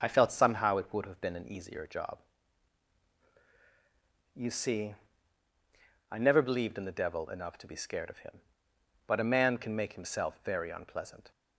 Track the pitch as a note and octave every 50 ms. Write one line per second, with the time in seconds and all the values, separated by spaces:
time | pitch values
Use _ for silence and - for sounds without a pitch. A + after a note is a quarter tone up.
0 | - A2+ - C3+ A#2+ - - - C3+ A#2 A2+ G#2 A2 G#2 G2 G2 F#2 - - G#2
1 | G2 G2+ F2+ - - F#2 F2 F2 - - G2+ F#2+ F2 - - D#2 D#2 - - E2
2 | E2+ - - - _ _ _ _ _ _ _ _ _ _ _ _ _ _ _ _
3 | _ _ _ _ _ _ _ _ _ _ _ _ - - _ _ _ _ _ _
4 | _ _ _ _ _ _ _ - A#2+ A#2+ - - - C3+ A#2 G#2+ G#2+ G#2+ G#2 -
5 | - _ _ _ _ _ _ _ _ _ _ _ _ _ _ _ - _ _ _
6 | _ _ - A2 A#2+ C3+ C#3+ D#3 C3+ B2 B2+ B2 A#2 G#2 F2+ G#2 G2 F#2+ F2+ -
7 | F#2 F2 E2 E2 D#2+ - - F2+ F2+ F2 - - - E2 D#2 - - - - F2
8 | E2 - - - - - - F2 _ _ _ _ _ _ _ _ _ _ _ _
9 | _ - G#2+ G#2+ A2 A#2 B2+ C3 C3 B2+ B2 A#2 - A2+ G#2+ A2 G#2 - - -
10 | F#2+ - - G#2+ F2+ D#2 - - _ G#2+ G2 F2 E2+ E2+ E2+ E2+ - - - E2+
11 | E2 - - - - - _ _ _ _ _